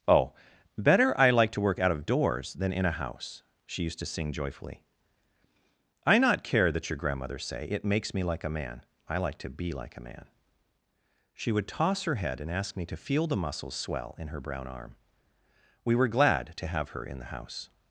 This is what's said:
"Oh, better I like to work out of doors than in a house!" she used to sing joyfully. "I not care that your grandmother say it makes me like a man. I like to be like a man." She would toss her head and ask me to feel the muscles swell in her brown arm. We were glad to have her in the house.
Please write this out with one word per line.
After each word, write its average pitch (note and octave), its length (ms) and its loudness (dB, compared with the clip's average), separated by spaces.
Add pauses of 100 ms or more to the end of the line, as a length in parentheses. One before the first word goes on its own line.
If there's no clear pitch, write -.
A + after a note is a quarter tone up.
"Oh, D2 260 6 (440)
better G3 420 4
I C3 100 8
like A#2 220 6
to G#2+ 100 -2
work G2 180 2
out F#2 120 6
of D#2 140 0
doors A2 480 0
than F#2+ 200 0
in F#2 120 2
a E2+ 60 4
house!" - 520 -8 (240)
she - 160 -4
used E2 160 -4
to E2 80 -4
sing D#2 240 -4
joyfully. - 520 -6 (1200)
"I F#3 120 6
not B3+ 260 2
care F#2+ 280 4
that D#2+ 180 -2
your D2 80 -2
grandmother C#2 400 -2
say C2+ 300 -8
it G2+ 180 -4
makes G#2 260 0
me F#2+ 120 -2
like E2+ 200 -2
a D#2 60 -2
man. C2 340 -6 (240)
I E2 100 -2
like E2 220 -2
to D2 100 -8
be E2 220 -4
like B1+ 260 -8
a A#1+ 60 -10
man." - 240 -14 (1080)
She - 160 -2
would G#2 160 2
toss F#3 360 0
her D#3 120 -2
head C#2+ 260 -2
and D#2 80 -4
ask F#2 260 -4
me F2+ 120 -4
to D#2+ 100 -6
feel D#3 300 -2
the A#2 100 0
muscles D2 380 -4
swell B1+ 420 -4
in D#2 120 -6
her D2 120 -6
brown C2+ 260 -6
arm. B1 280 -10 (920)
We A#2+ 100 4
were B2 120 4
glad G2 500 2
to - 100 -4
have D#2+ 220 -2
her A#1+ 140 -8
in C2+ 160 -8
the B1+ 140 -10
house. - 360 -12 (200)